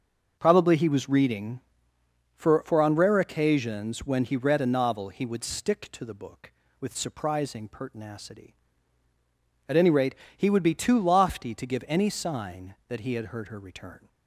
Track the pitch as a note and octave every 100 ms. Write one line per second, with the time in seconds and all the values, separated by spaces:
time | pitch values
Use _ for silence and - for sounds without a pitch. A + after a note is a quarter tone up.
0 | _ _ _ _ E3 F3+ E3+ D#3 E3 C#3+
1 | B2+ C#3 C3+ G#2 G#2+ B2 _ _ _ _
2 | _ _ _ _ E3 D#3 - D#3+ D3+ D#3
3 | F#3+ G#3 F3 D#3+ D#3 D3+ A2+ G#2 G#2+ A#2
4 | C3 B2+ B2 C3+ C3+ D3 B2 B2+ B2 G#2+
5 | G2 - B2 A#2 - - - G#3 - -
6 | A#2+ G#2 G#2+ - - _ _ _ B2+ -
7 | A#2+ - D#3 D3+ C#3+ A2+ G#2+ - C3 A2+
8 | G#2+ G#2 - A2 - _ _ _ _ _
9 | _ _ _ _ _ _ - D3 F#3 D3
10 | C3+ - - _ G3+ G3+ E3+ D#3+ - B3
11 | F3 F#3 F3+ - B2 A2 B2+ B2+ - E3
12 | G#3 - F3 C3+ G2 F#2 F#2 G2 _ A#2
13 | A2+ A#2 A2 A#2 G#2 G#2+ F#2+ - F#2 F#2
14 | _ _